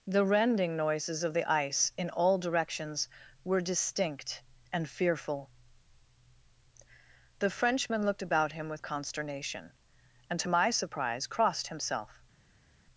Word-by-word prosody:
The 200 +1 +4
rending 205 -4 +3
noises 155 +1 -1
of 170 -1 -1
the 170 - +2
ice 140 -3 +3
in 180 -2 -3
all 185 +3 +4
directions 160 -4 -1 0.4
were 190 0 +2
distinct 175 -4 -1 0.3
and 165 -4 -2
fearful. 150 -4 -1 1.9
The 200 -1 +1
Frenchman 240 -1 +1
looked 200 -1 0
about 155 -4 +2
him 155 -1 -7
with 155 -1 -8
consternation, 145 -1 -6 0.5
and 175 - -3
to 180 - 0
my 175 +5 +5
surprise 135 - -1
crossed - - +2
himself. - - -5
170 Hz, 120 wpm, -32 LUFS, 150-190 Hz, 1.9 s, my